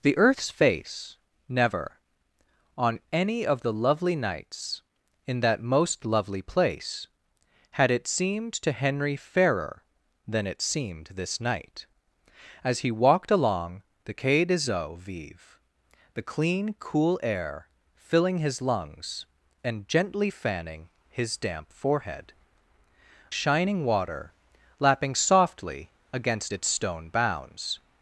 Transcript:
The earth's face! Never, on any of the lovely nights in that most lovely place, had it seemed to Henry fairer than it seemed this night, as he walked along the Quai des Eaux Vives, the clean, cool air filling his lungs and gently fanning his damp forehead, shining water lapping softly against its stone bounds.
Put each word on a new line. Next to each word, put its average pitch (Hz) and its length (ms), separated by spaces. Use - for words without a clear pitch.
The 143 140
earth's 247 320
face! - 680
Never, 117 520
on 117 260
any 202 320
of 135 160
the 117 120
lovely 151 420
nights - 640
in 123 140
that 113 200
most 135 440
lovely 101 360
place, - 680
had 127 200
it 123 160
seemed 208 460
to - 180
Henry 143 440
fairer 139 680
than 107 200
it 90 120
seemed 92 540
this 92 260
night, - 460
as 123 160
he 131 100
walked 127 400
along 101 540
the - 80
Quai 143 320
des 165 260
Eaux 82 240
Vives, 87 640
the - 80
clean, 185 560
cool 160 420
air 85 460
filling 180 460
his 147 200
lungs 87 680
and 113 240
gently 202 440
fanning 82 580
his 117 280
damp 82 340
forehead, - 600
shining 165 540
water 92 480
lapping 139 360
softly 92 760
against 117 420
its 101 160
stone 82 420
bounds. 90 680